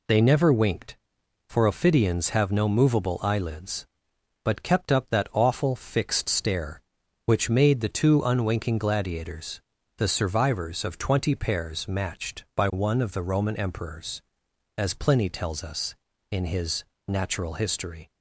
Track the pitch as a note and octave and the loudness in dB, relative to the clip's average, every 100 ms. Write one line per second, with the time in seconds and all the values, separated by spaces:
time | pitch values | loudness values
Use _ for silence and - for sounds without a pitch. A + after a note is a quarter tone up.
0 | - A2 A2+ D3 E3 A#2 G#2+ - - - | 4 4 6 6 4 4 2 0 -10 -20
1 | _ _ _ _ _ - A2 - F3 D#3 | _ _ _ _ _ 2 2 4 4 4
2 | F#2+ F2 - A2 G2 G2+ G#2+ G#2 A#2 A#2 | 2 0 0 0 2 2 2 4 4 2
3 | F#2 E2+ G2+ G#2 E2+ D#2 F#2 - - _ | -2 -2 0 0 -2 -8 -10 -12 -12 _
4 | _ _ _ _ - G#2+ - F#3 - C3 | _ _ _ _ -4 -4 0 -2 2 0
5 | - G#2+ - A2 B2 - C3+ B2+ - A#2 | 2 -2 0 2 2 2 -2 -4 -2 -2
6 | G2+ - - - A2 F#2 D2 D#2 _ _ | -2 -4 -2 -2 -2 -2 -4 -12 _ _
7 | _ _ - A2+ - A#2 D3 C3+ A2 - | _ _ 0 0 2 4 4 4 -2 0
8 | D3+ D3 B2 B2+ A2 A2+ - A2+ G#2+ G#2 | 4 4 2 0 0 0 0 0 0 0
9 | F#2 E2 E2 D#2+ - - _ _ _ _ | -2 -6 -8 -10 -12 -14 _ _ _ _
10 | G#2 - G2 G#2+ C3+ G#2 E2 E2 G2+ - | -2 0 0 2 2 0 -4 -6 -8 -6
11 | - C#3 D3+ C3+ - F#2 E2 D#2 - F#2+ | 0 0 0 -2 0 -2 -4 -8 -6 -4
12 | F#2 - - - _ - G2 F#2+ G#2 A#2 | -4 -8 -12 -14 _ 0 0 0 0 0
13 | A2+ F#2+ F2 F#2+ G#2 G#2+ G2 - E2+ D#2+ | -2 -4 -2 0 -2 -2 -6 -6 -10 -10
14 | - - _ _ _ _ _ - G2 - | -12 -14 _ _ _ _ _ -4 -4 0
15 | - C3 F#2+ - E2+ D#2 D#2+ D#2 - - | 2 2 2 -2 -6 -6 -10 -10 -10 -12
16 | _ _ _ G2 F2 F2+ E2+ - - _ | _ _ _ -4 -2 -2 -4 -6 -10 _
17 | - G2 F#2 - E2+ D#2+ G#2+ - F2 E2 | -6 -4 -2 -4 -6 -4 -4 -4 -8 -12
18 | - _ | -18 _